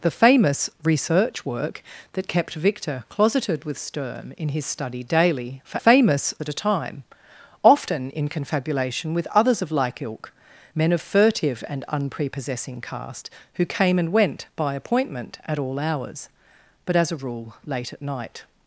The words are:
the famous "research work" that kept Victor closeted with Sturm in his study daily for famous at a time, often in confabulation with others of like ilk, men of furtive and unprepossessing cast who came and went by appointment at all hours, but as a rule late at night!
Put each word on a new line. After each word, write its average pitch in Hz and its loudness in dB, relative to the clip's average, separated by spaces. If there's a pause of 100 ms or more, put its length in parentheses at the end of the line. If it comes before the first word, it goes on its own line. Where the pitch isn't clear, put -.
the 170 0
famous 226 4 (160)
"research 165 0
work" 127 -4 (300)
that 185 -6
kept - -2
Victor 156 -2
closeted 208 0
with 147 -6
Sturm 127 -8
in 151 -4
his 143 -4
study 127 -6
daily 135 2
for - -6
famous 226 6 (100)
at 151 -6
a 147 -6
time, 151 -4 (600)
often 165 6
in 147 -2
confabulation 139 -2
with 170 -2
others 226 4
of 151 -6
like 135 -2
ilk, 113 -10 (420)
men 160 2
of 165 2
furtive 196 2
and 139 -6
unprepossessing 139 -4
cast 123 -10 (260)
who 175 2
came 180 2
and 170 0
went 196 0
by 143 -2
appointment 139 -4
at 151 -4
all 135 -4
hours, 147 -6 (560)
but 175 0
as 170 4
a 160 -4
rule 120 -8 (100)
late 127 -4
at - -14
night! 135 -8 (220)